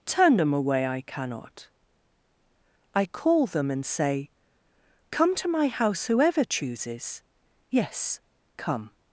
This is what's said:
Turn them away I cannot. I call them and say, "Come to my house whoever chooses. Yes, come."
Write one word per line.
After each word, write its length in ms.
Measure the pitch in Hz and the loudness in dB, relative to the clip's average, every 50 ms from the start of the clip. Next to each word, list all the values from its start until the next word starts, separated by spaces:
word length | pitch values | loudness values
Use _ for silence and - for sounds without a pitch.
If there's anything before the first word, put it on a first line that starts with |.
| _ | _
Turn 320 | - - - 370 339 262 | -4 2 6 6 6 8
them 160 | 190 156 147 143 | 6 4 2 2
away 320 | 143 135 139 135 131 131 | 2 2 2 0 0 0
I 160 | 131 131 131 | 0 -2 -4
cannot. 680 | 131 - - 143 131 123 120 110 - - _ - - _ _ _ _ _ _ _ _ _ _ _ _ _ _ _ _ _ _ _ _ _ _ _ _ _ _ | -8 -8 -8 -6 -6 -6 -6 -10 -12 -16 _ -20 -20 _ _ _ _ _ _ _ _ _ _ _ _ _ _ _ _ _ _ _ _ _ _ _ _ _ _
I 120 | 202 196 | 0 0
call 400 | 175 - - - 320 339 330 277 | 0 -6 0 2 4 4 4 2
them 260 | - - 156 139 139 | 2 0 -2 0 0
and 140 | 135 135 135 | -2 -4 -4
say, 440 | - - - 151 143 139 139 139 - _ _ _ _ _ _ _ _ _ _ _ _ _ _ _ _ | -6 -2 -2 0 0 0 -2 -6 -10 _ _ _ _ _ _ _ _ _ _ _ _ _ _ _ _
"Come 240 | - - 320 359 370 | 0 2 2 2 2
to 140 | - - 349 | 0 -2 -2
my 200 | 330 311 302 269 | 0 0 0 0
house 380 | - - 233 214 196 - - | 0 0 0 0 0 -2 -2
whoever 380 | - 233 233 285 339 - 320 240 | 0 2 4 4 2 2 0 -2
chooses. 760 | _ - - 147 127 120 113 - 120 117 120 - - - - _ _ _ _ _ _ _ _ _ _ | _ -2 -4 -4 -6 -6 -8 -8 -10 -10 -10 -10 -14 -14 -16 _ _ _ _ _ _ _ _ _ _
Yes, 500 | - 262 180 - - - - - - - _ _ _ _ _ _ _ | 0 0 0 0 -6 -10 -8 -8 -10 -12 _ _ _ _ _ _ _
come." 360 | - - - 143 113 104 107 _ _ _ _ | -8 -4 -4 -4 -4 -6 -10 _ _ _ _